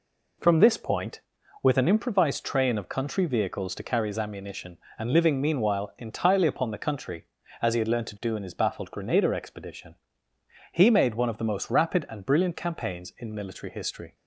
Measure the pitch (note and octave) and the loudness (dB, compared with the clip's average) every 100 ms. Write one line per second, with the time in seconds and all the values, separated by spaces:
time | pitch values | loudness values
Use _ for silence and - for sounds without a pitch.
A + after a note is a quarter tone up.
0 | _ _ _ _ F3 D#3+ A3+ - - F#2 | _ _ _ _ 4 8 6 4 -4 -4
1 | G2+ - _ _ _ - C3 C3 C3+ G#3+ | -4 -10 _ _ _ 2 4 4 4 2
2 | A#3+ G3 D3+ - - C3+ C3 A2 F#2+ - | 2 2 2 0 -2 0 2 0 -2 -4
3 | C#3+ - E3+ A#2+ F#2+ - F#2+ - - A#2+ | -2 -2 0 2 0 -2 -4 -6 -2 -2
4 | G#2+ G#2 G#2+ G2+ G2 F#2+ F#2 E2+ - - | 0 -4 -4 -6 -10 -10 -12 -16 -20 -8
5 | A2+ D3+ E3 C#3 D3 D3 G#2+ G2 G#2 - | 2 4 4 2 0 0 0 0 -4 -8
6 | A#2 - F3+ G3 E3 - A#2+ G#2+ - C#3+ | -10 0 2 4 2 0 -4 -2 -4 -6
7 | - E2 _ _ _ - A#2+ A#2 A2 A#2 | -8 -10 _ _ _ -2 0 2 2 0
8 | A2+ G#2 A#2 A2 F#2+ - A2 - G2 - | -2 -4 -4 -2 -6 -2 -2 -2 -10 -8
9 | G2 F3 F3 F#2 - - E2+ - F2 - | 0 0 2 -2 -6 -12 -12 -12 -18 -20
10 | _ _ _ _ _ - - - G#3+ G#3 | _ _ _ _ _ -20 -10 4 6 6
11 | C3 A2 A#2+ A2+ A2+ G2+ - B2 E3 F3 | 4 2 -2 0 -2 -2 0 0 2 -2
12 | - A2 G2 D3+ F#3 - F3 E3+ G#2+ F2+ | -4 -10 0 2 2 -2 -6 -4 -4 -4
13 | F2+ _ A2+ G#2+ G2 - F#2+ G#2+ F#2 - | -10 _ -8 -6 -8 -8 -10 -8 -8 -8
14 | E2 _ | -14 _